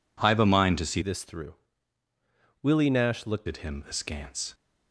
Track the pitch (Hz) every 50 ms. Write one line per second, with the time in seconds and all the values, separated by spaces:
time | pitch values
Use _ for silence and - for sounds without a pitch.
0 | _ _ _ - - 107 110 107 110 101 95 98 95 92 90 82 82 78 - 82
1 | 85 98 90 - - - - 82 73 71 - _ _ _ _ _ _ _ _ _
2 | _ _ _ _ _ _ _ _ _ _ _ _ - 135 156 156 147 143 131 123
3 | 120 120 113 - - 110 107 98 _ 85 78 - - 78 73 71 - - - -
4 | - - - 71 71 69 _ - - - - _ _ _ _ _ _ _